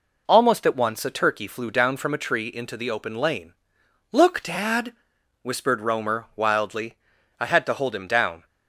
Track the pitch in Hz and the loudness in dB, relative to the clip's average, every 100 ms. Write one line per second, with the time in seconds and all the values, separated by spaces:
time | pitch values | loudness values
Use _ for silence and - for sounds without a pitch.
0 | _ _ - 202 233 208 160 131 117 110 | _ _ 4 6 6 4 0 0 -2 -2
1 | 131 - 156 - 101 - 120 123 127 135 | -8 0 -2 0 -12 -8 -2 0 0 0
2 | 147 147 - 120 110 117 120 117 120 107 | -4 -4 -2 -4 -4 -10 -10 -8 -6 -6
3 | - 113 151 123 85 _ _ _ _ _ | -6 -2 -2 -2 -10 _ _ _ _ _
4 | _ 233 359 - - 175 214 226 240 _ | _ 4 4 4 -8 -6 -2 -2 -4 _
5 | _ _ _ _ 120 127 - 120 113 113 | _ _ _ _ -8 -4 -2 0 0 -2
6 | 107 113 110 - 110 107 104 110 113 _ | 0 -4 -6 -2 2 2 0 -6 -10 _
7 | _ _ _ _ 120 165 - 120 131 104 | _ _ _ _ 2 2 2 -2 -2 -4
8 | 92 117 101 85 _ _ | 0 2 2 -4 _ _